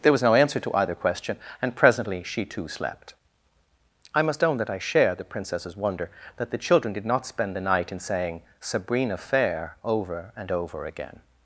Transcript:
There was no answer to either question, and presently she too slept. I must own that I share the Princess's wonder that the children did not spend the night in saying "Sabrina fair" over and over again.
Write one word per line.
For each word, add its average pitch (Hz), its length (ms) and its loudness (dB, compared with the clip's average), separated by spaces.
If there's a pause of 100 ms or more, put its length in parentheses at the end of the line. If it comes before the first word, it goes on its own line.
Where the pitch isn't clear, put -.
There 151 100 6
was 127 120 4
no 117 100 6
answer 139 280 4
to - 120 -4
either 90 220 2
question, - 420 -2 (240)
and 123 140 -2
presently 110 480 4
she - 200 -4
too 90 240 -6
slept. - 460 -8 (1000)
I 151 100 4
must 156 200 0
own 160 140 2
that 113 120 -2
I 98 100 -4
share 107 360 4
the 92 80 -10
Princess's 90 540 -8
wonder 95 320 -2 (280)
that 117 140 -4
the 120 60 -4
children 120 360 2
did 101 120 -6
not 120 200 0
spend 98 300 -4
the 92 60 -4
night 92 300 2
in 95 80 -8
saying 90 420 -4 (180)
"Sabrina 120 560 -2
fair" 87 680 -2
over 98 520 -4
and 95 160 -8
over 82 360 -4
again. 78 320 -12 (260)